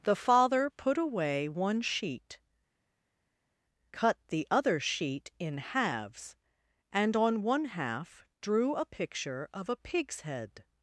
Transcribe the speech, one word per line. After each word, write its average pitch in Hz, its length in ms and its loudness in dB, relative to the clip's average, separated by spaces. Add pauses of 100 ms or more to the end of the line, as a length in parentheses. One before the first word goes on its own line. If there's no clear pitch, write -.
The 208 120 4
father 254 560 4
put - 260 0
away 160 500 0
one 190 340 0
sheet, - 580 -6 (1500)
cut 226 240 2 (120)
the 160 220 -2
other 208 300 4
sheet 139 580 -4
in 151 200 -4
halves, 139 760 -4 (600)
and 214 200 2
on 226 280 2
one 269 240 0
half 151 580 -6 (160)
drew 226 360 0
a 311 100 -2
picture 143 680 -8
of 196 160 -8
a 240 80 -2
pig's - 460 -6
head. 127 420 -8 (200)